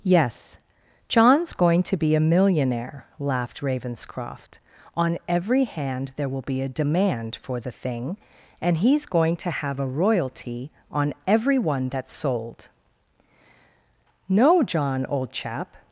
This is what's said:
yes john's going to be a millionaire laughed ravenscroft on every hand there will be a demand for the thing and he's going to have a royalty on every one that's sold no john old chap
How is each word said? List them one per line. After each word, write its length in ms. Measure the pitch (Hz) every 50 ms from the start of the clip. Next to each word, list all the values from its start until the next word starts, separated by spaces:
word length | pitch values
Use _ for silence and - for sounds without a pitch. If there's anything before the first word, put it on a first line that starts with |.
| _
yes 540 | 190 180 170 143 117 - - - - - _ _ _ _ _ _ _ _ _ _ _
john's 420 | - 226 226 240 269 311 349 -
going 320 | - - 180 170 170 175 180
to 140 | - 196
be 180 | 156 160 151 156
a 60 | 156
millionaire 840 | 156 160 170 180 190 196 185 156 135 131 123 117 120 131 - 139 - _ _ -
laughed 400 | 143 143 135 123 123 - - -
ravenscroft 1000 | 143 139 131 127 123 123 120 - - - - 131 120 123 135 - - _ - - _ _ _ - - - _
on 200 | 165 170 165 170 - _
every 360 | - 175 175 175 208 247 269 269
hand 480 | 220 - 165 139 135 127 131 139 131 -
there 120 | - 143 131
will 140 | 135 135 131
be 180 | - 131 131
a 80 | 135 135
demand 680 | 127 - 147 143 156 180 196 196 139 117 113 113 - -
for 180 | - - 127 123
the 120 | 117 127
thing 460 | - - - 131 120 117 120 143 196 _ _ _ _ - - _ _ _
and 160 | - 175 170
he's 300 | 156 180 254 285 302 -
going 280 | - - 170 160 160 170
to 120 | - - 180
have 300 | 147 - - 139 139 131
a 80 | 139
royalty 840 | 131 127 143 180 214 226 185 139 131 _ - - 120 120 120 127 - _ _ _ _
on 240 | - 147 143 147 - _ _
every 320 | 185 208 226 226 269 277
one 320 | 262 208 160 143 131 131 131
that's 240 | 135 135 127 - -
sold 540 | - - 147 127 117 113 117 117 - - - _ _ _ _ _ _ _ _ _ _ _ _ _ _ _ _ _ _ _ _ _ _ _ _ _ _ _ _ _ _ _ -
no 320 | 185 202 247 302 359 359
john 420 | 254 - - 160 143 139 131 131 131
old 240 | - 143 135 131 120
chap 460 | - - - 120 113 131 185 _ - - _ _